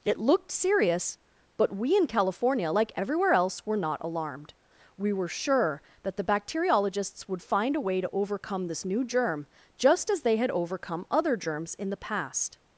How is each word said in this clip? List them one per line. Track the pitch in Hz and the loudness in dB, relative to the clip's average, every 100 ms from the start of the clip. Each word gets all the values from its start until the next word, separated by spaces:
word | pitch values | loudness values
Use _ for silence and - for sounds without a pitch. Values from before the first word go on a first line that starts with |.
"It | - - | 0 0
looked | 226 370 - | 4 2 2
serious, | - 370 403 196 175 - - _ _ _ - | -2 2 4 4 2 -4 -10 _ _ _ 0
but | 160 | 0
we | 196 254 | 0 2
in | 403 330 | 2 2
California, | 220 190 - 240 269 165 | 2 0 0 0 0 0
like | 190 220 | 0 0
everywhere | - 196 320 381 | -2 -2 0 4
else, | 214 185 - | 4 2 -2
were | - 214 | -4 -2
not | 160 147 | -2 -4
alarmed. | 170 165 156 135 151 _ _ _ - - | -4 -4 -6 -8 -16 _ _ _ -20 -4
We | 208 | -2
were | 196 175 | -2 -4
sure | - - 269 175 143 _ _ | -4 2 4 2 0 _ _
that | 196 | -6
the | - | -4
bacteriologists | 196 208 - 320 359 233 202 196 196 - - | 0 0 0 -2 2 2 2 -2 -6 -8 -8
would | 185 | -8
find | - 202 240 | 0 0 2
a | 294 | 0
way | 196 185 | 0 -2
to | 180 | -2
overcome | 196 202 202 - 190 180 | -2 -2 -4 -4 -4 -4
this | 160 | -4
new | 190 208 | -2 -2
germ, | 247 247 233 151 147 _ _ - | 0 0 0 -4 -8 _ _ 2
just | 254 349 - | 4 4 2
as | 381 | 0
they | 240 220 | 2 2
had | 247 | 2
overcome | 175 170 180 - 170 190 | 0 -2 -6 -6 -8 0
other | 294 320 | 0 2
germs | 220 165 151 165 | 0 -2 -4 -6
in | - 196 | -6 -6
the | 196 | -6
past. | - 208 135 - - - _ | -6 -6 -4 -6 -6 -10 _